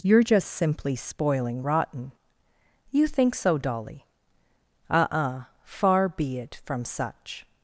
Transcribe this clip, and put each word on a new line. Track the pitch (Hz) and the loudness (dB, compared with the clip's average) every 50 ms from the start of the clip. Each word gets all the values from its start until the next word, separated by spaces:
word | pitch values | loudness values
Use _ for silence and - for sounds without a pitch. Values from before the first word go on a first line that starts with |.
| - | 6
"You're | 185 214 233 233 | 6 6 6 8
just | - 226 196 - - | 6 4 4 4 0
simply | - - 175 156 151 - - 143 135 | -4 -2 0 0 0 -2 -2 -4 -4
spoiling | 120 - - - - 151 147 139 131 123 120 120 127 | -4 -8 -14 -6 -2 0 0 0 0 -2 -4 -4 -4
rotten." | 127 143 151 160 - _ - 131 120 139 - _ _ _ _ _ _ _ _ _ _ _ _ _ _ - | -4 0 0 0 0 _ -6 -10 -10 -10 -14 _ _ _ _ _ _ _ _ _ _ _ _ _ _ -2
"You | - 285 302 | 0 2 2
think | 302 - - 254 254 240 | 2 2 2 2 2 0
so, | - - 190 165 | 0 0 0 0
Dolly? | 143 135 135 117 113 107 107 107 143 _ _ _ _ _ _ _ _ _ _ _ _ _ _ _ _ _ _ | 2 -2 -4 -4 -4 -8 -10 -14 -16 _ _ _ _ _ _ _ _ _ _ _ _ _ _ _ _ _ _
Uh | - 170 165 - | 0 2 2 2
uh, | - 156 147 127 127 131 123 _ _ _ | 0 -2 -2 -2 -4 -8 -12 _ _ _
far | _ - - - - 190 185 190 190 | _ -20 -6 0 2 4 4 4 2
be | 185 156 - 151 135 127 123 | 0 0 -4 -4 -4 -4 -6
it | 120 139 - - - | -8 -10 -16 -18 -8
from | - 143 123 120 | -6 -6 -6 -6
such." | - - - 131 110 - _ _ - - - - _ _ _ | -8 -6 -6 -6 -6 -6 _ _ -16 -16 -16 -18 _ _ _